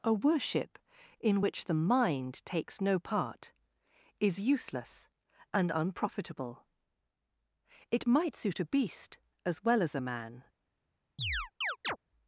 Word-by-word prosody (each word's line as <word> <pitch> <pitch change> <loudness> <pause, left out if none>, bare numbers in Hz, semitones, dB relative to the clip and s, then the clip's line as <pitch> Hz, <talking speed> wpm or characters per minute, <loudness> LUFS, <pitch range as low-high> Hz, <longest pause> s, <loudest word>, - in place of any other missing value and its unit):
A 225 - +4
worship 285 +8 +2 0.4
in 200 -3 +3
which 200 - 0
the 170 - 0
mind 155 - +2
takes 165 +1 -3
no 195 -1 +3
part - - -3 0.7
is 195 -3 +3
useless 265 +5 -1 0.4
and 180 -4 +3
unprofitable. 165 - -3 1.3
It 240 +1 +1
might 295 +5 +4
suit 195 -4 -1
a - - -1
beast 270 - -1 0.3
as 175 0 -2
well 235 -1 +5
as 160 -4 0
a 135 - -1
man. 120 -1 -6
195 Hz, 110 wpm, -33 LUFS, 160-235 Hz, 1.3 s, well